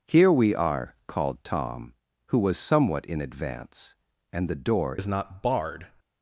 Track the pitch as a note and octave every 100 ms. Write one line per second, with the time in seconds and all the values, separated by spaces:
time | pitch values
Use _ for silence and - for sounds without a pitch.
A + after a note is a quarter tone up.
0 | _ D#3 F#3+ C#3+ A2 - E2 C#2 A#1+ _
1 | - - C#2+ C2 - E2+ B1 A#1+ A#1 _
2 | _ _ _ B2+ G2 F2+ - D3+ A#2+ D2
3 | - D#2+ C#2 C2+ D2 A#1+ - - - _
4 | _ _ _ F2 E2+ D2+ F2 G#2+ C#2+ C2+
5 | F#2+ G2 - F#2 A#2+ B2+ D#2+ D2+ - _
6 | _ _